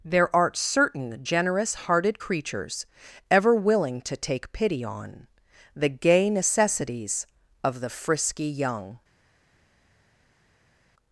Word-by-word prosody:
There 175 0 +2
art 175 -1 +3
certain 135 - 0
generous 180 - 0
hearted 190 +5 0
creatures 165 -8 -5 0.5
ever 195 +5 +7
willing 200 - +1
to 135 - -6
take 130 -2 -6
pity 165 - -2
on 105 -1 -12 0.5
the 150 - +1
gay 170 +8 +4
necessities 180 - +1 0.4
of 125 -2 -2
the 125 - -5
frisky 155 +2 -2
young. 120 -7 -5
160 Hz, 105 wpm, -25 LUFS, 125-190 Hz, 0.5 s, ever